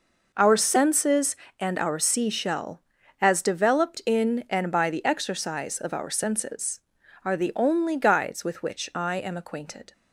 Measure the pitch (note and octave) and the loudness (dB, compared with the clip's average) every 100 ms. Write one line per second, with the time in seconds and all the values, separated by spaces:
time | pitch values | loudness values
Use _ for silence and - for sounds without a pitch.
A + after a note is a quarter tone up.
0 | _ _ _ - G#3 G#3+ - - D4+ D4+ | _ _ _ 4 6 6 4 4 4 2
1 | D4 C#4+ C#4 - - _ F#3 F#3 E3+ D#3 | 2 2 2 -6 -18 _ -4 -2 -2 0
2 | - A#3+ A3+ - F#3+ D#3 - E3+ _ _ | 0 0 -2 -2 -4 -4 -6 -14 _ _
3 | _ _ G3 F#3 - F3 G#3+ C#4 E4 - | _ _ 4 4 0 2 2 4 0 -2
4 | - A3+ A3+ A#3+ A#3+ F#3+ F3+ E3+ E3 D#3+ | 0 2 2 -2 -2 -2 0 0 0 0
5 | - D#4 - F3+ F3 D#3 C#3+ - E3+ - | -2 -2 -4 -6 -4 -6 -6 -6 -6 -6
6 | - - G#3+ G#3+ - - - - _ _ | -6 -4 -2 -2 -6 -8 -8 -8 _ _
7 | - - F#3+ F#3 F3 - B3+ E4+ E4 D4+ | -20 -10 -4 -2 -2 2 2 2 0 2
8 | A3+ F3 - - E3+ E3+ E3+ - - F3 | 4 4 0 -6 -8 -6 -8 -8 -8 -6
9 | F3 F#3 F#3+ F3 E3+ D3+ D3+ - - _ | -4 -4 -6 -8 -10 -12 -12 -16 -20 _
10 | _ | _